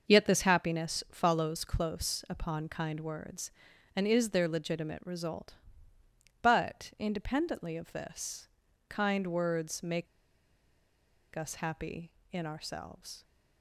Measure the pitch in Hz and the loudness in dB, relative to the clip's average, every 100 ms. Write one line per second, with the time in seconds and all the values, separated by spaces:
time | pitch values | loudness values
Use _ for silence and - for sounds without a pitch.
0 | - 208 208 180 190 175 170 165 165 - | 10 8 8 4 6 4 4 -2 -4 -6
1 | - - 175 165 156 165 - - 165 170 | -8 2 4 4 0 -4 -2 0 0 -2
2 | - - - 175 175 156 160 - 160 156 | -4 -6 -6 -6 -4 -4 -6 -4 -4 -4
3 | 156 156 - 180 - - - - _ - | -6 -8 -10 -12 -12 -14 -20 -20 _ -2
4 | 202 233 226 185 170 160 156 165 156 - | 4 4 4 2 2 0 -2 -4 -4 -6
5 | - 175 165 165 - - - - - - | -8 -6 -4 -6 -12 -20 -20 -20 -20 -20
6 | - _ _ _ 233 220 - - - - | -20 _ _ _ 6 6 4 -8 -18 -4
7 | 214 208 - 262 330 - 170 165 175 - | -4 -2 0 0 0 -2 -4 -8 -6 -8
8 | - - - - - _ _ _ _ - | -8 -10 -10 -10 -16 _ _ _ _ -2
9 | 202 196 185 170 170 165 160 - 170 170 | 0 2 0 0 0 0 -2 -6 -4 -4
10 | - _ _ _ _ _ _ _ _ _ | -4 _ _ _ _ _ _ _ _ _
11 | _ _ _ - 156 - 165 160 160 - | _ _ _ -8 -8 -6 -6 -6 -8 -8
12 | 170 _ _ 180 160 156 - - 80 - | -12 _ _ -8 -6 -8 -8 -10 -10 -16
13 | - - _ _ _ _ | -16 -18 _ _ _ _